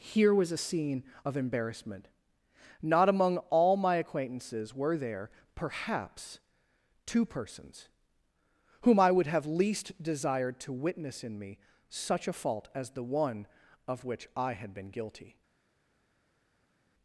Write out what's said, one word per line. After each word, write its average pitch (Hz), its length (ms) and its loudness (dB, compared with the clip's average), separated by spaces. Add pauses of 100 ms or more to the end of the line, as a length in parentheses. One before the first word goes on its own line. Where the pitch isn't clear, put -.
Here 208 320 4
was 185 180 4
a 165 60 -2
scene 147 480 -2 (220)
of 135 120 -2
embarrassment. 113 720 -4 (760)
Not 165 260 6
among 185 300 4 (100)
all 175 280 6
my 185 180 2
acquaintances 127 800 -4
were 143 200 0
there, 110 360 -6 (240)
perhaps, - 840 -8 (680)
two 233 180 2
persons, - 640 -10 (920)
whom 233 160 8
I 185 120 8
would 185 140 6
have 151 220 0
least 185 560 0
desired 131 580 -2
to 139 120 -10
witness 143 500 -6
in 110 160 -10
me 101 180 -12 (320)
such - 380 -4
a 180 80 -4
fault 117 420 -4
as 131 160 -8
the 123 140 -8
one 123 420 -2 (400)
of 131 160 -6
which 123 240 -8 (100)
I 127 180 -2
had 104 200 -12
been 98 160 -12
guilty. - 460 -12 (1700)